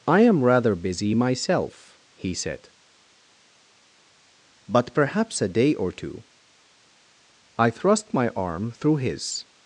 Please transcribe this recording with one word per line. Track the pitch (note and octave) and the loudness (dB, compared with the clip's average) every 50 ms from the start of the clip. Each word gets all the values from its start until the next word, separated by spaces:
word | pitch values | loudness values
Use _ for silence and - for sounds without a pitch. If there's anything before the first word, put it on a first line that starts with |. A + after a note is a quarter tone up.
| _ | _
"I | - D#3 G3 | 4 4 6
am | A#3 B3 G#3 D3+ B2 | 6 6 6 4 4
rather | B2 B2 B2+ A2+ A#2 G2+ | 4 4 4 4 2 0
busy | E2+ F2 F#2+ F2+ F2 G#2 G#2 A2 | 0 -2 -4 -4 -2 -2 0 2
myself," | A#2 B2 B2+ B2+ B2+ - - F3+ C3+ D#2+ C2+ - - - - _ _ _ _ _ | 2 2 0 -2 -2 -2 -2 -2 -2 -2 -4 -8 -18 -20 -20 _ _ _ _ _
he | _ - F#2+ E2+ | _ -8 -8 -6
said; | - - E2 C#2 - - - _ _ _ _ _ _ _ _ _ _ _ _ _ _ _ _ _ _ _ _ _ _ _ _ _ _ _ _ _ _ _ _ _ _ _ _ _ _ _ | -6 -8 -8 -10 -10 -14 -20 _ _ _ _ _ _ _ _ _ _ _ _ _ _ _ _ _ _ _ _ _ _ _ _ _ _ _ _ _ _ _ _ _ _ _ _ _ _ _
"but | - G2+ A#2+ A#2+ - - | 0 0 0 0 0 0
perhaps | D3+ D3 C3+ - G#3 A3+ A3 - - | 0 0 0 0 -4 -4 -4 -4 -4
a | A2+ | -4
day | F#2+ F2 A2 B2 D3+ D3 | 0 2 2 2 2 0
or | - G2+ F2+ | -2 -4 -6
two" | F2 - - C#2+ - - - _ _ _ _ _ _ _ _ _ _ _ _ _ _ _ _ _ _ _ _ _ _ _ _ _ _ | -6 -8 -12 -12 -12 -14 -18 _ _ _ _ _ _ _ _ _ _ _ _ _ _ _ _ _ _ _ _ _ _ _ _ _ _
I | - A#2 A#2 | 0 0 0
thrust | - - - F#3 G#3+ G#3+ - _ - | 0 0 0 2 2 2 -2 _ -2
my | C#3 A#2+ A2+ | -2 -2 0
arm | - G#2 F#2 F2+ E2 E2+ G#2+ A#2+ | -2 -4 -6 -4 -4 -6 -6 -8
through | A#2 _ - D3+ D#3 | -8 _ 0 0 0
his. | C#3+ B2+ G#2 - - - - - - - _ _ _ _ | 0 -2 -4 -6 -6 -8 -10 -10 -10 -12 _ _ _ _